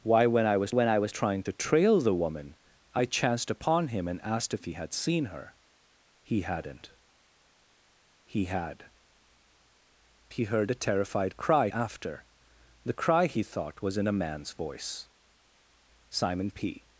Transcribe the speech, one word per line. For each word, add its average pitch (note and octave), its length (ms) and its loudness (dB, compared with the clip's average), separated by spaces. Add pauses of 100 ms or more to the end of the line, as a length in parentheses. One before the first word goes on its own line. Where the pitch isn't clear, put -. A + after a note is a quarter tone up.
Why, A2+ 240 6
when A#2 180 4
I G#2 120 4
was G2 140 2
when B2 180 4
I A2 120 4
was G#2+ 140 0
trying G2 320 0
to G2 100 -4
trail F3+ 480 4
the A2 140 4
woman, D#2 420 -4 (380)
I B2+ 120 0
chanced A#2+ 440 -2
upon D#3+ 380 0
him G2 200 -4
and F2 140 -6
asked A2+ 320 -2
if G#2+ 100 -6
he F2 100 -8
had E2 200 -10
seen D#3+ 320 -2
her. E2 300 -12 (680)
He G#2+ 200 -2
hadn't." D2+ 500 -8 (1300)
"He G2 220 -2
had. F2 400 -6 (1400)
He - 160 -4
heard G#2 260 2
a B2 60 2
terrified G2 600 0
cry C#3+ 320 4
after. G#2 560 -6 (580)
The B2 100 -4
cry, E3+ 340 2
he A2+ 160 -2
thought, - 380 -6
was G2 160 -2
in G#2 100 0
a G#2+ 40 2
man's D#2 420 -4
voice. - 560 -8 (1000)
Simon F#2 400 -2
P. - 360 -6 (140)